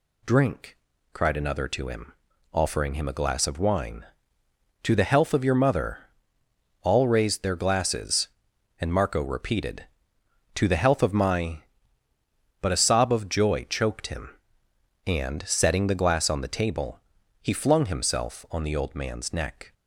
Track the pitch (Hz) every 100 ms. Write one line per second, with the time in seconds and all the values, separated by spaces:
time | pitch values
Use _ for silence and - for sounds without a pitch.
0 | _ _ - 127 131 - - _ _ _
1 | _ - 82 73 71 67 65 - 65 57
2 | 58 _ _ _ _ 80 78 78 71 71
3 | 73 67 69 67 - 73 101 98 58 57
4 | - _ _ _ _ _ _ _ - 107
5 | 95 143 160 143 131 127 135 85 57 -
6 | - _ _ _ _ _ _ _ 90 110
7 | 127 113 107 - 95 87 95 95 87 58
8 | 52 - - _ _ _ _ _ 85 92
9 | 98 80 67 64 - 107 64 50 - _
10 | _ _ _ _ _ - 98 87 131 -
11 | 107 104 95 87 85 78 _ _ _ _
12 | _ _ _ _ _ _ 95 90 - 113
13 | 127 117 98 101 104 78 - - 110 -
14 | - - - - _ _ _ _ _ _
15 | - 80 65 73 - - 87 87 98 92
16 | 90 82 - 76 64 - 110 78 67 -
17 | _ _ _ _ - - - 160 117 71
18 | - 64 58 - - 85 76 73 69 78
19 | 67 60 - 85 73 - - _